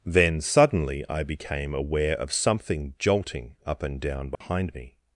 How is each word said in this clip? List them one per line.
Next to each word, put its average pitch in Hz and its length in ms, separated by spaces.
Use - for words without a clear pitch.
Then 85 360
suddenly 73 680
I 78 160
became 71 520
aware 76 400
of - 180
something 80 640
jolting 90 580
up 73 180
and 69 160
down 69 300
behind 90 440
me. 62 220